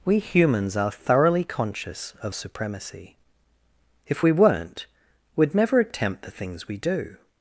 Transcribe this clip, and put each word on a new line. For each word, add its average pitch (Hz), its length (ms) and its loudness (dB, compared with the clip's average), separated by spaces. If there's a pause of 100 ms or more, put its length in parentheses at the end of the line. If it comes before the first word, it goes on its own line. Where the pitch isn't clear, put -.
We 208 160 2
humans 113 560 2
are 104 160 0
thoroughly 165 520 2
conscious - 680 -8 (100)
of 101 120 -6
supremacy; 98 840 -10 (920)
if - 180 -2
we 165 80 6
weren't 131 560 2 (480)
we'd 151 180 2
never 220 260 2
attempt 113 440 -2
the - 80 -16
things 90 360 -10
we 104 100 -8
do!" 165 400 -6 (240)